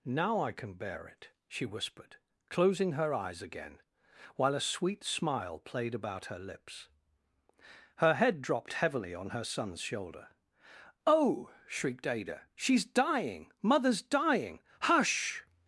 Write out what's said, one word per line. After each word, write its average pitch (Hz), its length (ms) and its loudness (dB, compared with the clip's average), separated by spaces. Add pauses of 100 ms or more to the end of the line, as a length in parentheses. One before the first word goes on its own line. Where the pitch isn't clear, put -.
"Now 175 380 0
I 131 100 0
can 101 220 -10
bear 90 340 -6
it," - 220 -20 (180)
she - 180 -4
whispered, - 520 -10 (320)
closing 185 440 4
her 151 200 0
eyes 92 280 -4
again, 76 400 -12 (540)
while 139 200 2
a 139 40 -2
sweet - 440 -2
smile 101 560 -2
played 120 340 -6
about 101 320 -6
her 90 140 -10
lips. - 500 -14 (1080)
Her 160 180 6
head 185 260 2
dropped 127 320 -2
heavily 123 400 0
on 90 160 -6
her 117 140 -4
son's 104 360 -6
shoulder. 98 500 -8 (760)
"Oh," 294 460 4 (160)
shrieked 127 400 -4
Ada, 101 360 -4 (120)
"she's 254 300 4
dying! 214 680 0 (100)
mother's 247 400 4
dying!" 247 600 0 (220)
"Hush!" - 600 2 (240)